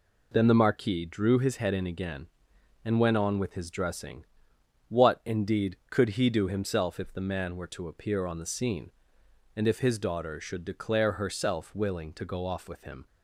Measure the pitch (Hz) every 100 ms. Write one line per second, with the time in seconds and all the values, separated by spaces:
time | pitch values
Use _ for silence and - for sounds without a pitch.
0 | _ _ _ 113 117 113 110 - - 87
1 | 85 - 107 123 131 - 107 95 90 85
2 | 90 71 - _ _ _ _ _ 113 117
3 | 117 113 101 101 95 - 85 - 87 -
4 | 71 64 - _ _ _ _ _ _ 117
5 | 123 - - 110 104 107 98 90 _ -
6 | 120 98 127 113 95 98 98 110 90 -
7 | 92 - 95 95 92 87 85 - 85 -
8 | 107 98 90 82 82 - 123 90 - _
9 | _ _ _ _ _ - 110 104 127 110
10 | 101 85 82 78 - 92 85 90 - 110
11 | 110 85 98 - 107 85 - 98 104 90
12 | 78 - - 90 92 90 - - - 69
13 | - _